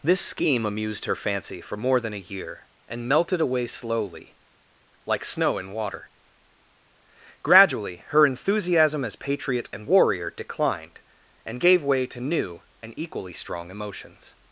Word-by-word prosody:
This 180 +5 +4
scheme 125 -7 +1
amused 110 0 -3
her - - 0
fancy 100 -3 -4
for 105 - -8
more 130 +4 +2
than 115 -3 -6
a 100 -3 -8
year, 95 +1 -10 0.2
and 120 +1 -7
melted 170 +6 +2
away 125 -5 0
slowly, 115 -5 -5 0.7
like - - -1
snow - - 0
in 95 +1 -9
water. 105 -2 -6 1.3
Gradually 135 - +6
her 150 0 +7
enthusiasm 155 0 +2
as - - -5
patriot 140 -3 -3
and 105 +2 -11
warrior 95 - +4
declined, 80 0 -4 0.4
and 120 +2 -8
gave 180 -2 +6
way 135 -2 +2
to 120 -1 -11
new 125 - -3 0.2
and 115 0 -12
equally 95 - -7
strong 85 +1 -7
emotions. 105 +1 -11
120 Hz, 145 wpm, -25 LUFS, 100-150 Hz, 1.3 s, her